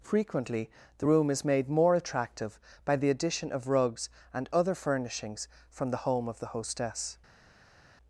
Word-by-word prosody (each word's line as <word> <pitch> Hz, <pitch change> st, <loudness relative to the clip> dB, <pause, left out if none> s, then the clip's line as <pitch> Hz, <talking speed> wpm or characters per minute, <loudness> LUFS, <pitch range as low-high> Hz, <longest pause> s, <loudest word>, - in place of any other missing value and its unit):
Frequently 130 Hz, -, -1 dB, 0.3 s
the 140 Hz, -, -1 dB
room 155 Hz, 0 st, +6 dB
is 140 Hz, 0 st, 0 dB
made 135 Hz, -2 st, +3 dB
more 165 Hz, +4 st, +6 dB
attractive 120 Hz, -9 st, -4 dB, 0.2 s
by 145 Hz, 0 st, +4 dB
the 140 Hz, +1 st, +2 dB
addition 155 Hz, +3 st, 0 dB
of 135 Hz, -2 st, -4 dB
rugs 125 Hz, -, +2 dB, 0.2 s
and 130 Hz, +1 st, -4 dB
other 175 Hz, +2 st, +4 dB
furnishings 120 Hz, -, -3 dB, 0.2 s
from 125 Hz, -, -4 dB
the 125 Hz, -, -3 dB
home 125 Hz, -3 st, +1 dB
of 115 Hz, -, -8 dB
the -, -, -8 dB
hostess. 115 Hz, -1 st, -4 dB
135 Hz, 155 wpm, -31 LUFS, 120-150 Hz, 0.3 s, room